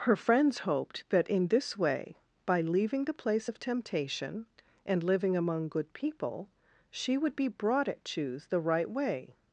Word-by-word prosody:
Her 230 -3 +7
friends 245 +6 +4
hoped 150 -7 -2
that 180 -4 +4
in 185 -3 +2
this 240 +8 +2
way, - - 0 0.3
by 180 -2 +4
leaving 210 +12 +1
the 315 - -2
place 220 -4 -1
of 235 - -5
temptation, 215 - -3 0.4
and 185 -3 +1
living 190 +1 +3
among 165 -2 0
good 155 0 -4
people, 305 +2 -5 0.4
she 255 +1 -1
would 300 -1 0
be 275 -2 +1
brought 240 +6 +1
at - - -6
choose 145 -3 -5
the 180 -2 +1
right 165 +1 +1
way. 230 - -3
200 Hz, 170 wpm, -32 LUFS, 165-250 Hz, 0.4 s, Her